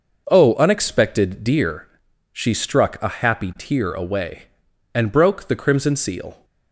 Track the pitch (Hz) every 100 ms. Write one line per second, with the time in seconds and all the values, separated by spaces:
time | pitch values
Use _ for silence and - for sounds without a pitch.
0 | _ _ - 185 135 - 160 208 - -
1 | 107 - 95 95 110 151 87 78 - _
2 | _ _ _ - 127 107 - 139 104 -
3 | 107 - 120 110 92 - - 143 95 90
4 | 90 98 85 - - _ _ _ _ 120
5 | 113 135 180 196 - 113 - 139 147 143
6 | - 90 - - _ _ _